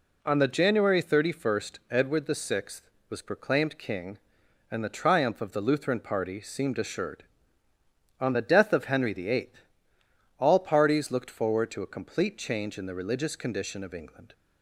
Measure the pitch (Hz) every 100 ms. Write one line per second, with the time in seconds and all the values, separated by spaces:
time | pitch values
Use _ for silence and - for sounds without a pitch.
0 | _ _ - 147 135 - 185 214 202 185
1 | 165 151 160 - 113 104 - - _ 123
2 | 131 156 143 - - 101 - - _ _
3 | _ 107 - 101 - 139 156 - - 98
4 | 87 104 _ _ _ _ _ 113 107 -
5 | 156 180 127 101 104 104 104 147 - 117
6 | - 101 90 98 - - 135 117 107 -
7 | 82 76 - _ _ _ _ _ _ _
8 | _ _ 131 120 113 175 208 156 - 135
9 | 120 92 90 123 - - _ _ _ _
10 | _ _ _ _ 135 185 185 151 151 151
11 | 139 123 - - 110 110 113 - 92 -
12 | 90 - 202 214 - 110 104 104 95 92
13 | 92 127 156 - 135 101 98 101 95 87
14 | 76 - 101 - _ _